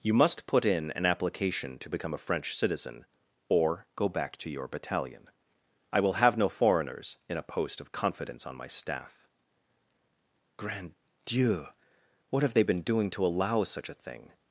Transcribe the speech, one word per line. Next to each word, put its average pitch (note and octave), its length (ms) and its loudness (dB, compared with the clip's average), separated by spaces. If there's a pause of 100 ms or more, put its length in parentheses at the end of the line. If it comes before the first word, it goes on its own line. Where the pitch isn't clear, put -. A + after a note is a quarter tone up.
"You G#2+ 100 2
must C#3+ 340 4
put - 180 2
in E2 260 0
an F2 140 -4
application F2+ 720 -2
to - 120 -14
become E2 240 -4
a D2 40 -6
French - 380 -6
citizen, C2+ 500 -4 (440)
or E2+ 360 2 (100)
go G2+ 140 0
back D2+ 280 -6
to - 120 -10
your C2+ 180 -8
battalion. C2+ 640 -6 (640)
I G#2 60 4
will G2 140 8
have A#2 240 6
no G#2 120 4
foreigners E2+ 680 0 (120)
in E2+ 80 -4
a E2 60 -6
post - 360 -6
of D#2+ 120 -16
confidence - 560 -6
on C2+ 80 -12
my B1+ 120 -14
staff. - 580 -8 (1300)
Grand G2 360 -8 (320)
Dieu! A#2 420 2 (640)
what C3+ 120 2
have F3+ 100 0
they A2+ 100 6
been F#2 180 2
doing G#2+ 300 0
to G2 140 0
allow F#2+ 380 2
such - 260 -4
a E2 40 -12
thing? - 380 -16 (180)